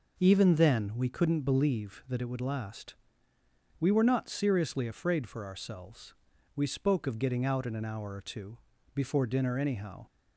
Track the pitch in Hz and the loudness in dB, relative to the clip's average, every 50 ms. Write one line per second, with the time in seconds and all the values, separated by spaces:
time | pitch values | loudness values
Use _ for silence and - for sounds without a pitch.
0 | _ _ _ _ 180 185 202 190 202 185 170 151 165 151 127 113 104 101 107 117 | _ _ _ _ 6 6 8 8 8 6 8 6 6 6 6 2 0 -2 -2 -2
1 | 127 123 - - - 147 165 156 131 139 131 131 143 151 127 110 107 101 - - | -2 -2 0 0 2 2 2 0 2 2 2 2 2 2 0 -2 -4 -8 -12 -18
2 | - 127 127 117 123 120 123 120 127 131 143 135 110 98 107 - - - - _ | -8 -6 -4 -4 -4 -6 -6 -6 -4 -4 -4 -4 -6 -10 -12 -16 -18 -20 -20 _
3 | _ _ _ _ _ _ _ _ _ _ _ _ _ _ _ - 156 185 208 220 | _ _ _ _ _ _ _ _ _ _ _ _ _ _ _ 0 0 2 4 4
4 | 226 240 254 202 - - - - 202 208 190 180 165 - - 139 123 117 110 - | 4 4 2 0 -2 -6 -6 -2 0 2 2 2 0 0 -2 -4 -4 -4 -6 -4
5 | - 170 175 156 123 - - 120 101 98 95 - - - 110 92 92 95 113 - | -2 -2 -2 -2 -2 -6 -10 -10 -10 -10 -10 -12 -10 -12 -12 -12 -12 -16 -18 -20
6 | - - _ _ _ _ _ _ _ _ _ 143 143 139 - - _ 202 196 175 | -20 -20 _ _ _ _ _ _ _ _ _ -4 -2 -2 -4 -2 _ 0 0 2
7 | - 135 113 110 131 131 123 123 127 135 135 131 127 123 113 110 110 110 110 110 | 0 -4 -2 -2 -2 0 0 0 0 0 0 -2 -2 -4 -4 -4 -4 -6 -6 -6
8 | 104 101 98 101 - - - 113 95 98 117 - _ _ _ _ _ _ _ 139 | -8 -8 -8 -10 -10 -10 -10 -10 -10 -12 -14 -18 _ _ _ _ _ _ _ -4
9 | 131 - - 143 131 110 123 135 131 127 123 131 143 147 127 98 101 98 92 95 | -4 0 0 0 0 2 0 0 0 0 0 -2 -2 -2 -2 -4 -8 -10 -12 -14
10 | 107 _ _ _ _ _ _ | -18 _ _ _ _ _ _